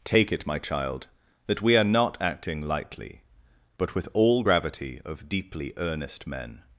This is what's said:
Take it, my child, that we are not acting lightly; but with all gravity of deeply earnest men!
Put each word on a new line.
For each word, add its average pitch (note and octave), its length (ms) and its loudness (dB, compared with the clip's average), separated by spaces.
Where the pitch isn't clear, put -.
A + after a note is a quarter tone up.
Take A2 280 4
it, - 160 -4
my D2+ 120 -2
child, C2+ 500 -4
that G#2 160 -2
we A#2 140 6
are G#2+ 80 6
not A2 380 2
acting D#2+ 400 -4
lightly; D2+ 600 -6
but - 160 -2
with F2+ 200 -4
all A#2 300 4
gravity D#2 680 0
of D2+ 240 -12
deeply E2+ 480 -4
earnest D#2 500 -6
men! B1 360 -10